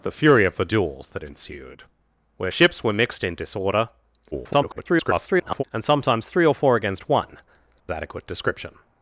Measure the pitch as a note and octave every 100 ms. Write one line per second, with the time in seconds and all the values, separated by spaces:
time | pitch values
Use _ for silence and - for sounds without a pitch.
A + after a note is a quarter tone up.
0 | G2 - D3+ C3 F#2 - F2+ A2+ E2+ C2+
1 | C#2+ F2 D2+ - - C#2 C2 C2 - _
2 | _ _ _ _ F#2 - F3 - A#2 G#2
3 | A#2+ - F#2+ E2+ E2 G#2 F#2+ G#2+ A2+ _
4 | _ _ _ C#2+ - C#3+ C#3 - - E3+
5 | - F2 - F#3 - - - A2+ G#2 D3
6 | C3+ A2+ - F#3 D#3+ C#3 C#3 A#2 G2+ F#2+
7 | - C3 D#2 - _ _ _ _ - D#2+
8 | D#2 - - F2+ - - - - _ _